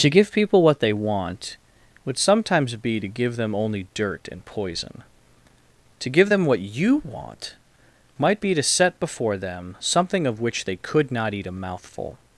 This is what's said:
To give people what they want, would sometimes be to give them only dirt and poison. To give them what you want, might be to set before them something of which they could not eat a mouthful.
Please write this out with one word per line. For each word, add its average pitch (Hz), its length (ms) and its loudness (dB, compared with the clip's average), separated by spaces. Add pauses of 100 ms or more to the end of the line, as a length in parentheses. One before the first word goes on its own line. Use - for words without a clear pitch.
To 147 80 4
give 196 220 6
people 202 320 4
what 151 160 6
they 107 140 2
want, 104 640 -4 (480)
would 135 120 -6
sometimes 180 580 2
be 110 240 -2
to 98 80 -6
give 120 280 -4
them 110 180 -2
only 104 400 -2
dirt 98 380 -4
and - 120 -16
poison. - 600 -8 (960)
To - 100 -6
give 180 220 4
them 196 160 4
what 120 160 4
you 165 420 0
want, - 520 -14 (600)
might 175 220 2
be 190 160 0
to 143 80 2
set - 380 2
before 113 360 -2
them 90 440 -8
something 180 440 0
of 113 140 -2
which 117 240 -2
they 95 140 -4
could 151 340 0
not 113 220 -2
eat 98 140 -6
a 90 40 -8
mouthful. - 680 -10 (220)